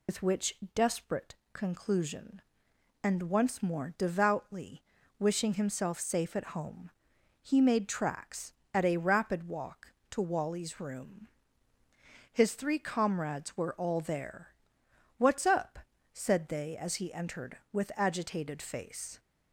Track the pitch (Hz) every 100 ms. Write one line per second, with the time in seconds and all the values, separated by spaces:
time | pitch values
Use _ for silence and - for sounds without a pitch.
0 | - - 185 190 - - 196 - 233 -
1 | _ 156 _ - _ - 190 180 - 190
2 | 151 - - 196 _ _ _ _ _ _
3 | 196 185 175 202 254 - 185 160 139 -
4 | 180 175 208 208 - 196 117 - _ _
5 | _ _ 202 202 220 190 208 - 180 170
6 | - 180 165 202 - 170 151 180 180 _
7 | _ _ _ _ - 269 262 233 202 -
8 | 180 - - - - _ _ 196 180 175
9 | 170 202 220 180 170 165 135 - - _
10 | _ - 175 170 151 175 165 - 151 131
11 | 147 - - _ _ _ _ _ _ _
12 | - - - - 220 - 277 302 - -
13 | 214 185 151 143 - - 165 - 175 165
14 | 160 147 135 - 170 _ _ _ _ _
15 | _ _ 247 277 370 381 - - - _
16 | _ - - 185 160 151 147 160 170 -
17 | 180 165 175 - 127 - _ 202 202 -
18 | 196 175 165 165 147 147 - 127 - -
19 | - - _ _ _